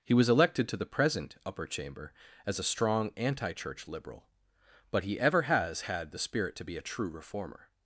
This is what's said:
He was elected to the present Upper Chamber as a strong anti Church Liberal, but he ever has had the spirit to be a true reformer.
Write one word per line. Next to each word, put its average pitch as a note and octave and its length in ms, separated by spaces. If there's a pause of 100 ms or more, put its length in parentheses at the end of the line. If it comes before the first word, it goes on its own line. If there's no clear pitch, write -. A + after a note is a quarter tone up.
He - 100
was A#2+ 160
elected C3 400
to - 80
the - 80
present A#2+ 600
Upper F#2 200
Chamber C#2+ 480 (320)
as G2+ 140
a F#2 40
strong A2 540
anti A#2+ 360
Church - 340
Liberal, - 400 (640)
but G2 140
he G2+ 160
ever D#3 240
has G#2 380
had E2+ 300
the - 80
spirit - 380
to F2 80
be E2+ 120
a D2 40
true - 280
reformer. D#2+ 640 (140)